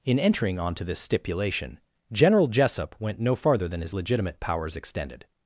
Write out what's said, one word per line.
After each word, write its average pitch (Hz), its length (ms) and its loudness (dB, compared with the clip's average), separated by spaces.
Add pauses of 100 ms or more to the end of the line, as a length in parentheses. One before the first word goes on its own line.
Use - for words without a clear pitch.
In 131 140 2
entering 120 400 2
onto 87 240 -4
this 87 160 -2
stipulation, 90 800 -2 (320)
General 165 360 6
Jessup 117 520 0
went 107 200 -6
no 120 160 0
farther 113 320 2
than 85 140 -4
his 82 140 -6
legitimate 95 460 -2
powers 80 360 -4
extended. 71 520 -8 (180)